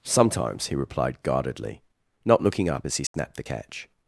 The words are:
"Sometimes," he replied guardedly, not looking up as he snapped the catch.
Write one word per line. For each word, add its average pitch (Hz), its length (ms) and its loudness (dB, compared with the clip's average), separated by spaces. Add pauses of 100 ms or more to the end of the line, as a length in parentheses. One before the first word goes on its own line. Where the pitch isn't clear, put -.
"Sometimes," 98 640 2
he - 80 -4
replied 65 460 -2
guardedly, 65 640 -4 (420)
not 117 160 6
looking 98 260 2
up 76 200 -4
as - 140 -4
he 69 60 -4
snapped - 360 -6
the - 60 -10
catch. - 460 -10 (200)